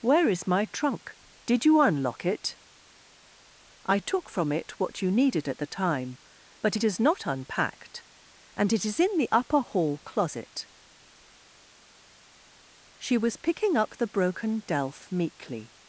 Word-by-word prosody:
"Where 300 Hz, +8 st, +5 dB
is 180 Hz, -3 st, 0 dB
my 185 Hz, +3 st, +3 dB
trunk? 290 Hz, +5 st, -3 dB, 0.3 s
Did 245 Hz, +3 st, +2 dB
you 310 Hz, -1 st, +8 dB
unlock 140 Hz, -, +1 dB
it?" 185 Hz, +4 st, -1 dB, 1.3 s
"I 195 Hz, +1 st, +3 dB
took 370 Hz, -, -3 dB
from 170 Hz, -6 st, -1 dB
it 155 Hz, +6 st, -4 dB
what 185 Hz, -, -3 dB
you 185 Hz, -, +1 dB
needed 235 Hz, -, +3 dB
at 135 Hz, 0 st, -4 dB
the 150 Hz, -, -4 dB
time: 145 Hz, -8 st, -3 dB, 0.4 s
but 215 Hz, 0 st, +2 dB
it 215 Hz, -, -1 dB
is 210 Hz, -5 st, +2 dB
not 305 Hz, -, +3 dB
unpacked, 135 Hz, -1 st, -4 dB, 0.5 s
and 205 Hz, +2 st, +2 dB
it 220 Hz, -, +2 dB
is 215 Hz, +4 st, 0 dB
in 375 Hz, +4 st, +4 dB
the 290 Hz, -8 st, +2 dB
upper 255 Hz, +6 st, +4 dB
hall 160 Hz, -, -1 dB
closet." -, -, -4 dB, 2.3 s
She 245 Hz, -, +1 dB
was 230 Hz, 0 st, 0 dB
picking 335 Hz, -, +1 dB
up 215 Hz, -, 0 dB
the 235 Hz, -4 st, -2 dB
broken 205 Hz, +4 st, -1 dB
delf 140 Hz, +3 st, -3 dB
meekly. 130 Hz, -10 st, -5 dB
205 Hz, 145 wpm, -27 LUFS, 160-245 Hz, 2.3 s, you